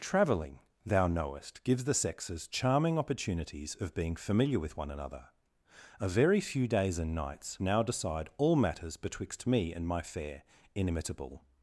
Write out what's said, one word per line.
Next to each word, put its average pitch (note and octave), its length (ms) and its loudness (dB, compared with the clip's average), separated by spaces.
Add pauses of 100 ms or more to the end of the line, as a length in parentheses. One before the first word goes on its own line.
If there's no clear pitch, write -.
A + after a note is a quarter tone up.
TRAVELLING, F#2+ 600 2 (220)
thou G2 240 4
knowest, D2+ 560 -2
gives B2+ 200 2
the C3+ 100 0
sexes - 540 -2
charming D3+ 500 2
opportunities E2 760 -4
of F2+ 180 -6
being E2+ 220 -2
familiar A2+ 440 2
with D#2 160 -6
one D2 140 -6
another. C#2 400 -10 (680)
A G2 100 -2
very D3+ 300 4
few C3 300 0
days G2 300 2
and D#2+ 180 0
nights C#2 440 -6
now G2 220 4
decide D#2+ 560 -2
all D#3+ 160 4
matters F2 420 0
betwixt - 500 -6
me A2 260 2
and E2+ 140 -4
my E2+ 140 0
fair D2 420 -8 (320)
inimitable. E2 680 -4 (180)